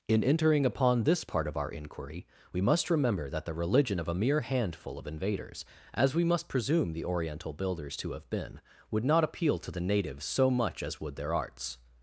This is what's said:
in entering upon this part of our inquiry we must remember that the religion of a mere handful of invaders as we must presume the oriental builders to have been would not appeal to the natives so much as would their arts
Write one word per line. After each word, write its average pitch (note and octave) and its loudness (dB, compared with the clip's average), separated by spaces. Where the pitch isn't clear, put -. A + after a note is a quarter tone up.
in A2 4
entering D3+ 4
upon B2 4
this E3 2
part D#2+ -2
of D2 -4
our D2 -2
inquiry D2+ -8
we F2+ 0
must B2+ 2
remember A#2 2
that D#2+ -4
the E2 -4
religion F2+ 2
of E2 -2
a E2+ -2
mere C3 2
handful F#2+ -4
of C#2+ -10
invaders D#2+ -4
as C3 2
we E3+ 2
must E3+ 0
presume A#2+ 0
the D#2 -4
oriental D#2+ -2
builders D#2+ -4
to D#2+ -6
have - -10
been F2 -4
would A2 0
not D#3 6
appeal D3+ 0
to - -8
the E2+ -4
natives F2 0
so C3 2
much A#2+ 0
as D2 -6
would D2+ -6
their D2+ -2
arts - -6